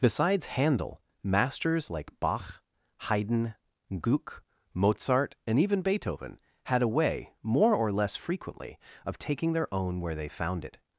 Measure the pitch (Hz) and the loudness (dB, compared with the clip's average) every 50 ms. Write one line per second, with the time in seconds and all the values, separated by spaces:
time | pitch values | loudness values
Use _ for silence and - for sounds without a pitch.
0 | 131 117 - - 151 180 202 190 - - - - 139 156 147 95 78 57 - - | 4 4 4 4 2 2 2 0 -2 -4 -2 0 2 2 2 2 0 -4 -6 -14
1 | _ _ _ _ - 98 95 98 117 135 - - - 165 165 165 151 - 87 78 | _ _ _ _ -2 2 4 4 2 2 -2 -2 -2 0 0 0 -2 -4 -6 -6
2 | 76 - - _ - 80 95 117 87 78 - - _ _ _ _ _ _ _ _ | -6 -8 -6 _ 0 0 0 -2 -4 -10 -14 -16 _ _ _ _ _ _ _ _
3 | - - 110 104 104 104 120 117 117 113 110 _ _ _ _ _ _ _ 98 87 | -2 0 0 0 2 0 0 0 0 -2 -6 _ _ _ _ _ _ _ -8 -2
4 | - 113 127 151 _ - - - _ _ _ _ _ _ _ 90 98 101 107 - | 0 0 0 0 _ -8 -16 -16 _ _ _ _ _ _ _ 2 2 2 2 2
5 | - - 127 131 139 - - _ _ 113 110 127 185 196 202 190 165 190 190 - | 0 2 2 2 2 -2 -6 _ _ 0 2 2 4 4 2 0 2 0 -2 0
6 | - 101 76 - 65 60 - - _ _ _ _ _ - 127 120 123 113 110 147 | -2 -4 -4 -4 -8 -12 -12 -16 _ _ _ _ _ 0 2 2 2 2 2 2
7 | 160 120 76 64 58 - _ _ - 110 113 143 202 240 220 110 113 107 98 101 | 2 2 0 -2 -8 -12 _ _ -2 0 2 4 4 4 4 2 2 0 2 0
8 | 104 98 - - - - 180 - - - - - - - - _ - - - - | 0 0 -2 -6 -4 -4 -4 -4 -4 -12 -10 -10 -12 -12 -12 _ -20 -20 -20 -8
9 | - 98 92 - - - 147 - 160 165 160 165 160 - 98 95 92 90 90 90 | -8 -8 -8 -6 -4 -4 -2 0 0 0 0 0 -2 0 0 0 0 0 0 -2
10 | 87 85 80 78 76 76 - - 85 85 92 87 73 - - - _ _ _ | -2 -2 -2 -4 -6 -8 -4 -4 -2 -2 -2 -2 -4 -8 -14 -16 _ _ _